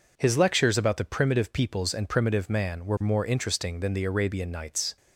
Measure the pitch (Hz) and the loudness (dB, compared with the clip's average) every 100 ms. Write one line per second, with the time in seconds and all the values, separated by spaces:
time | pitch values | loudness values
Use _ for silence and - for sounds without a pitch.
0 | _ _ 131 123 185 - 120 113 107 104 | _ _ 0 4 2 4 2 4 2 0
1 | 101 - 135 123 107 - 123 98 90 110 | -4 0 2 2 0 -2 -2 -2 -4 -4
2 | 104 123 113 107 95 107 95 85 92 104 | 0 0 2 0 0 -2 -2 -4 -4 -2
3 | 104 107 107 127 - - 90 85 98 95 | 0 0 0 -2 -2 -4 -4 -2 -2 0
4 | 95 98 101 95 87 85 80 - - - | 0 0 0 -2 -4 -6 -6 -6 -6 -8
5 | _ | _